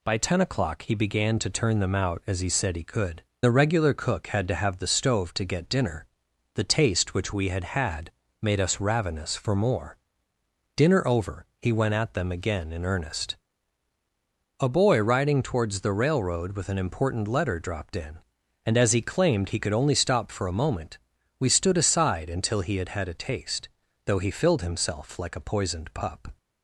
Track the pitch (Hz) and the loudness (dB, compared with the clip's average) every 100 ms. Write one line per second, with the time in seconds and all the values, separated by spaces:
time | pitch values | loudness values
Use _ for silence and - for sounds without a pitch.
0 | - 113 - 180 185 - 80 78 - 107 | 0 -2 2 2 2 0 -2 -2 -4 -2
1 | 107 107 107 110 101 - 113 107 95 98 | 0 0 2 0 -2 -2 0 2 2 2
2 | 92 85 - 92 92 - 98 85 82 117 | 0 -2 -4 -2 0 0 -2 -4 -4 -4
3 | 95 82 _ _ 123 123 151 165 156 120 | -4 -6 _ _ 4 6 4 4 2 0
4 | - 92 - 107 92 92 101 92 90 - | -2 -4 -2 -2 0 0 -2 -2 -2 0
5 | 139 113 95 - 92 90 - 127 113 78 | 2 0 -2 -6 -4 -4 -2 0 0 -4
6 | - _ _ _ _ - 104 - 143 90 | -14 _ _ _ _ -4 0 4 4 2
7 | - 101 - 101 95 95 92 139 120 78 | -2 -2 -2 -2 -2 -2 -4 -2 -2 -4
8 | 82 _ _ _ 107 101 92 - 101 117 | -12 _ _ _ 0 2 0 0 0 0
9 | 95 78 76 - - 98 117 107 - - | -2 -6 -8 -6 0 2 2 -2 -6 -18
10 | _ _ _ _ _ _ _ - 156 190 | _ _ _ _ _ _ _ 4 6 6
11 | - 120 101 76 - _ 120 110 107 107 | 4 2 0 -10 -16 _ 0 2 2 0
12 | 113 95 90 87 107 101 80 85 90 95 | -2 -2 -2 -2 -2 -2 -4 -4 -2 -2
13 | 78 - - - _ _ _ _ _ _ | -2 -8 -8 -10 _ _ _ _ _ _
14 | _ _ _ _ _ _ 131 147 202 131 | _ _ _ _ _ _ 0 4 6 6
15 | 104 127 143 143 - 127 113 98 107 101 | 4 2 4 2 2 -2 -2 -2 -2 0
16 | 135 151 90 85 90 98 92 98 92 - | 2 2 0 -2 -4 -6 -4 -2 -2 -2
17 | 135 120 104 131 160 87 90 80 - 95 | -2 0 -2 0 -2 -4 -6 -8 -8 -10
18 | 76 80 _ _ _ _ - 113 120 120 | -10 -14 _ _ _ _ 0 4 4 2
19 | - - 185 104 95 110 107 110 143 143 | 0 0 2 2 0 -2 0 2 2 2
20 | - 123 98 - 92 92 156 95 80 - | 2 0 -2 -6 -4 0 0 -2 -8 -16
21 | _ _ _ _ 127 - 190 180 - 170 | _ _ _ _ 2 4 4 4 2 4
22 | 151 87 80 87 - 104 95 95 90 101 | 2 0 -4 -4 -2 -2 -2 -2 -2 -4
23 | 90 85 - 107 - - - _ _ _ | -6 -6 -6 -6 -6 -8 -10 _ _ _
24 | - 98 98 - 165 156 90 85 - 82 | 0 0 0 2 2 2 0 -2 -4 -4
25 | - - 85 - - 104 95 85 80 - | -10 -10 -8 -8 -4 -2 -2 -4 -8 -6
26 | 95 - - - _ _ | -6 -8 -16 -16 _ _